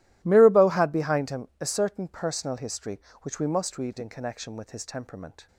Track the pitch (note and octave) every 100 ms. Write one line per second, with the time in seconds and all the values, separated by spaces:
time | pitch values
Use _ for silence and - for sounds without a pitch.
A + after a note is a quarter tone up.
0 | _ _ E3+ G#3 A3+ G3+ F#3+ F3 D#3+ D#3
1 | D3 D3+ C3+ C3+ A2+ _ F3 - G3+ -
2 | F3+ - E3 - C#3 B2 B2 - A2 G2
3 | _ - D3 - D3+ F3 F#3 - B2+ B2
4 | A2+ - B2 A#2 - A2 G#2+ A2 - C3
5 | A2+ G2+ E2+ - -